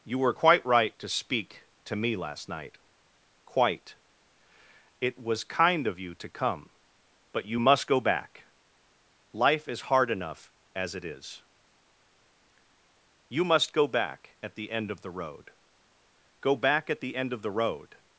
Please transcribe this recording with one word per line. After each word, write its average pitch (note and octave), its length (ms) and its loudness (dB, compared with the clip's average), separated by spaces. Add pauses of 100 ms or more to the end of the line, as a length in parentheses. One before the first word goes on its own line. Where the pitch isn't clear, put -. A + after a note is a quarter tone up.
You A#2 140 -4
were B2+ 160 4
quite E3 340 6
right A#2+ 320 4
to - 100 -10
speak - 560 -6 (200)
to A2 120 -4
me A2+ 200 0
last D2+ 320 -8
night. D#2 300 -10 (680)
Quite. A2 500 0 (1040)
It B2+ 160 -4
was A2+ 260 -4
kind E3 440 2
of F#2 120 -4
you F2+ 160 -10
to - 140 -14
come, G2+ 400 -4 (600)
but G#2+ 140 -4
you A2+ 140 -4
must C3 300 4
go C3 140 2
back. F#2+ 440 -2 (880)
Life C#3+ 340 2
is B2 140 -8
hard C3 300 2
enough F2 420 -6 (220)
as F#2 200 -4
it F2 100 -10
is... C#2 380 -12 (1800)
You C#3+ 160 -2
must E3 300 2
go D3 140 4
back G#2+ 560 -6
at G#2 120 -12
the G#2+ 160 -10
end A2 200 -4
of F#2 100 -8
the F#2+ 80 -12
road. D#2+ 420 -10 (920)
Go C#3 140 2
back C#3 360 0
at D3 100 -4
the B2+ 140 -8
end C3 180 -4
of A2+ 80 -8
the G#2+ 80 -4
road F#2+ 480 -4 (220)